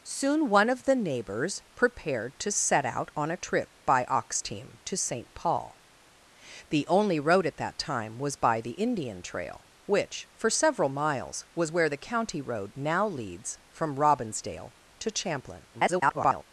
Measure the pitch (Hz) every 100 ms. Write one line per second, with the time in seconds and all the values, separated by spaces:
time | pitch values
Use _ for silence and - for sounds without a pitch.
0 | - - 269 302 285 202 220 254 - 269
1 | 190 127 107 104 165 - - - - -
2 | 165 123 113 - 208 202 - 165 131 117
3 | 160 - 151 175 - 175 - - - 131
4 | 123 131 - - - 101 127 - - 190
5 | - 127 - - 175 131 117 - - -
6 | - _ - - - - - 151 139 180
7 | 214 160 143 185 165 - 113 - - 131
8 | 107 117 143 139 131 117 117 - 233 226
9 | 127 92 - 95 82 50 - - - 196
10 | - - - - 226 - 311 247 143 139
11 | 151 135 71 - - - 165 170 156 143
12 | - 233 226 - 123 113 98 135 147 170
13 | 214 147 104 87 - - - - 160 135
14 | 151 143 110 - 104 82 113 - - -
15 | 220 - 196 143 - 90 - 113 165 180
16 | 143 147 139 87 -